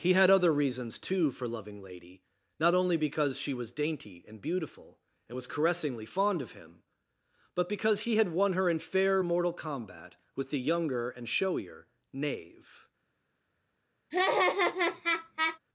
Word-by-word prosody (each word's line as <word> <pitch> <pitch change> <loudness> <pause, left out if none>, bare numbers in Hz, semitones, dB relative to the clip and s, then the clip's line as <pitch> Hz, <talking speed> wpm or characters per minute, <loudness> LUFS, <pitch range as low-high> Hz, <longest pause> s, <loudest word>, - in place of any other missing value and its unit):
He 180 +1 +4
had 190 0 +6
other 180 -3 +6
reasons, 130 -6 -1
too, 180 -5 +1
for 125 -1 -6
loving 105 -3 -8
Lady 90 -1 -15 0.4
not 170 +2 +5
only 180 -2 +3
because 150 -3 0
she 145 0 -1
was 120 -2 -6
dainty 145 - -4
and 110 -1 -15
beautiful, 170 -1 -5 0.3
and 120 - -9
was 125 -1 -5
caressingly 150 -6 0
fond 195 - 0
of 120 - -12
him, 85 0 -19 0.7
but 180 0 0
because 210 +1 +1
he 225 0 0
had 215 -5 +3
won 195 +2 +2
her 185 0 +1
in 165 -2 +2
fair 190 +2 +2
mortal 175 -1 +1
combat 135 - -9 0.2
with 135 0 -5
the 145 - -1
younger 135 -4 -1
and 125 -2 -11
showier 145 - -1 0.3
Knave. 150 - -7
150 Hz, 145 wpm, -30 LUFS, 125-180 Hz, 0.7 s, had